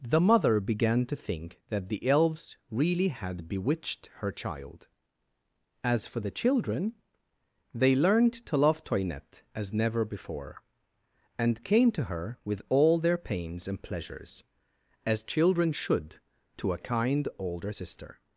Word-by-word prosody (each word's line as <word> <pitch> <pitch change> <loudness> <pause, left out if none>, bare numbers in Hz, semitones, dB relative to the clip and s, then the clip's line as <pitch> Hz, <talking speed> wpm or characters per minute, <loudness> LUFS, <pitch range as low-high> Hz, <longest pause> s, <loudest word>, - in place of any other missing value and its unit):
The 155 +7 +3
mother 185 - +6
began 115 +4 +1
to 145 - -4
think 85 - -8
that 100 -4 -3
the 110 +3 -4
elves 155 +3 +3
really 175 - +2
had 90 - -7
bewitched 115 - -2
her - - -4
child. 70 +4 -8 1.0
As 120 -3 +1
for 120 - -5
the 105 -3 -4
children 235 -4 +1 0.8
they 130 +2 +5
learned 215 - +5
to 150 - 0
love 155 +3 +4
Toinette 90 - -4
as 105 -3 -3
never 115 +1 +1
before, 105 -3 -9 0.7
and 115 0 0
came 230 +4 +5
to 160 - -3
her 95 +6 -6
with 105 -1 -4
all 155 +5 +6
their 170 +1 +2
pains 90 - -5
and 95 -1 -5
pleasures, - - -8 0.6
as 110 -1 +2
children 170 +5 +3
should 80 - -1 0.4
to 90 - -1
a 90 - -7
kind 125 +7 0
older 90 +1 -4
sister. 90 -5 -5
115 Hz, 140 wpm, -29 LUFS, 95-160 Hz, 1.0 s, mother